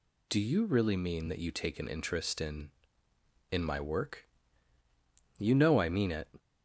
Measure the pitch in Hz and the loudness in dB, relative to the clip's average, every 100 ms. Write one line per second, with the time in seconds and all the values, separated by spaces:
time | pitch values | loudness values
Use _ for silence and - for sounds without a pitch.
0 | _ _ _ 107 107 180 226 127 110 95 | _ _ _ -2 2 0 2 2 4 2
1 | 90 85 82 78 82 - 85 - - 80 | 0 -2 -4 -4 -4 -4 -6 -4 -6 -6
2 | - 85 - - 78 73 73 _ _ _ | -4 -4 -4 -4 -6 -6 -12 _ _ _
3 | _ _ _ _ _ 90 80 71 73 82 | _ _ _ _ _ -2 -2 -4 -2 -4
4 | - - _ _ _ _ _ _ _ _ | -4 -10 _ _ _ _ _ _ _ _
5 | _ _ _ _ 104 135 156 135 82 92 | _ _ _ _ 2 4 6 6 4 2
6 | 98 78 - - _ _ | 0 -2 -8 -16 _ _